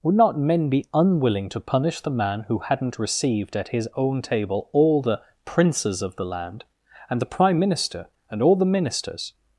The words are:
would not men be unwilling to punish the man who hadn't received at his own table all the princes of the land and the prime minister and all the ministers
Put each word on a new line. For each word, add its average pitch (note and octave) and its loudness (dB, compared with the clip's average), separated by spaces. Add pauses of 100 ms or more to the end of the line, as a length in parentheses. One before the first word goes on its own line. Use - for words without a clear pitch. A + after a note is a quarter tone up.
would E3+ 2
not G#3+ 4
men D#3 2
be C3+ 2
unwilling C3+ 2
to A2+ -6
punish C3+ -2
the - -4
man G#2+ -2
who A2 0
hadn't B2+ -4
received A2 -2
at G2+ -4
his A2+ -4
own C3 -2
table G#2 -4
all D3+ 4
the A#2 -2 (240)
princes B2+ 0
of F#2+ -6
the G2 -6
land F2 -10 (460)
and B2 -4
the - -2
prime F3+ 2
minister E3+ -2 (220)
and G#2+ -4
all E3 6
the F#3 2
ministers F3+ -2 (240)